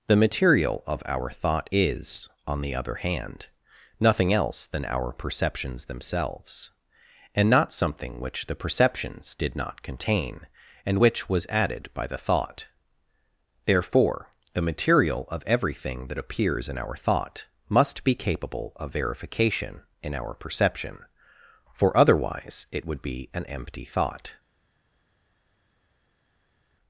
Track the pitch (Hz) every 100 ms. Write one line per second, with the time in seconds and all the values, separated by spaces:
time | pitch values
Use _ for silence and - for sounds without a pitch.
0 | - 104 107 - 185 123 69 52 - 73
1 | - 65 62 - 82 78 - 98 87 60
2 | - - - _ - 73 71 64 58 57
3 | 87 80 52 50 - _ _ - _ _
4 | 113 107 92 104 62 - - 76 57 62
5 | 62 - 73 - 80 - 69 62 - 62
6 | - 90 65 50 - - - _ _ _
7 | _ _ _ - 104 127 - - 85 -
8 | 62 58 65 - - 76 87 - 123 -
9 | - - - - 73 69 - - - 64
10 | - 104 65 53 - _ - - - 98
11 | 117 - - 92 - 107 95 57 - -
12 | 62 67 - 85 - - - _ _ _
13 | _ _ _ _ _ _ - 92 - 135
14 | 82 50 - _ - - 82 80 - 165
15 | 85 58 - 85 - 120 95 71 69 64
16 | 65 - - - 98 60 - 64 53 -
17 | - 98 - - - _ _ 107 143 -
18 | - 123 - 80 73 60 55 - 71 76
19 | 62 57 - - 113 - 52 50 _ _
20 | 78 69 57 - - - 95 - - 50
21 | - _ _ _ - _ _ - 98 113
22 | 143 82 57 - - - - 80 80 73
23 | 69 64 65 92 - 69 62 - - 98
24 | 76 64 - - _ _ _ _ _ _
25 | _ _ _ _ _ _ _ _ _ _
26 | _ _ _ _ _ _ _ _